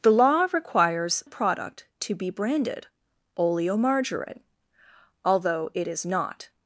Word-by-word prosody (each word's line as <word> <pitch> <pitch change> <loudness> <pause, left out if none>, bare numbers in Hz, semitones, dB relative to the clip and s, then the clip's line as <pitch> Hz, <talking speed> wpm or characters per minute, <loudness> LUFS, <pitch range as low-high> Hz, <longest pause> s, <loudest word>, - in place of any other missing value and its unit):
The 220 - +8
law 275 +10 +6
requires 170 - +2
a - - -32
product - - -3
to 210 - -2
be 185 -1 -5
branded 285 - -2 0.5
"oleomargarine" 220 - 0 0.8
although 180 -4 +1
it 175 - -3
is 170 - -4
not. 185 +1 -3
195 Hz, 115 wpm, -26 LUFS, 170-270 Hz, 0.8 s, The